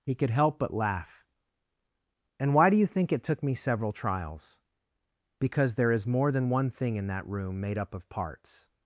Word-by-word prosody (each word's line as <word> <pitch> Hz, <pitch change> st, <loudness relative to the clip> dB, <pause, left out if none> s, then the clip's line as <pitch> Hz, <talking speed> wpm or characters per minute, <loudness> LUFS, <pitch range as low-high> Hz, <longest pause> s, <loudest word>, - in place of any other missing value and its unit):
He 135 Hz, -3 st, -3 dB
could 140 Hz, +1 st, 0 dB
help 150 Hz, +5 st, +3 dB
but 135 Hz, -, -2 dB
laugh. 105 Hz, -5 st, -3 dB, 1.1 s
"And 140 Hz, +1 st, +1 dB
why 160 Hz, +5 st, +9 dB
do 205 Hz, -, +5 dB
you 210 Hz, -, +6 dB
think 185 Hz, -2 st, -1 dB
it -, -, 0 dB
took 155 Hz, -3 st, -2 dB
me 140 Hz, -2 st, 0 dB
several 115 Hz, -4 st, -1 dB
trials?" 90 Hz, -8 st, -6 dB, 0.8 s
"Because 135 Hz, -2 st, +1 dB
there 120 Hz, 0 st, +3 dB
is 115 Hz, -1 st, 0 dB
more 130 Hz, +4 st, +2 dB
than 130 Hz, -2 st, 0 dB
one 130 Hz, +1 st, +1 dB
thing 120 Hz, -1 st, -3 dB
in 100 Hz, -1 st, -4 dB
that 95 Hz, -1 st, -6 dB
room 95 Hz, -1 st, -6 dB
made 100 Hz, +1 st, -4 dB
up 100 Hz, -2 st, -5 dB
of 95 Hz, -2 st, -12 dB
parts." -, -, -8 dB
120 Hz, 195 wpm, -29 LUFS, 100-140 Hz, 1.1 s, why